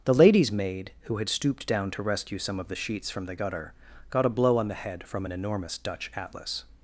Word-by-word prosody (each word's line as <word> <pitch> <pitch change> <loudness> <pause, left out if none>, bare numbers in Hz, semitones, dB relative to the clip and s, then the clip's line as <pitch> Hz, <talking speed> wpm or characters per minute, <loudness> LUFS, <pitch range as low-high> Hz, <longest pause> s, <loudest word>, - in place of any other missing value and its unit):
The 130 - +4
lady's 170 - +10
maid 95 -1 -4
who 115 - -4
had 105 -2 -2
stooped 140 +2 0
down 100 -3 0
to 100 - -6
rescue 100 -1 -2
some 95 0 -3
of 90 - -9
the 95 - -5
sheets 105 +2 -4
from 95 -2 -6
the 90 0 -8
gutter 90 - -6 0.4
got 130 0 +3
a - - +3
blow 125 +1 +4
on 110 -2 0
the 100 - -5
head - - -9
from 95 -1 -5
an 95 - -6
enormous 95 -1 -4
Dutch - - -7
atlas. - - -6
100 Hz, 235 wpm, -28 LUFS, 95-120 Hz, 0.4 s, lady's